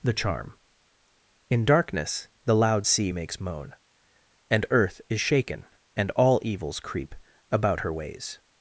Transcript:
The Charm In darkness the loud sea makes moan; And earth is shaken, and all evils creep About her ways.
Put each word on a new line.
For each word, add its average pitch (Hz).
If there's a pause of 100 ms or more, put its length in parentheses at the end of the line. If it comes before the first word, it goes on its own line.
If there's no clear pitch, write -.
The 120
Charm 82 (920)
In 117
darkness 110 (180)
the 113
loud 110
sea 104
makes 87
moan; 87 (720)
And 110
earth 113
is 110
shaken, - (300)
and 101
all 127
evils 92
creep - (360)
About 104
her 85
ways. - (240)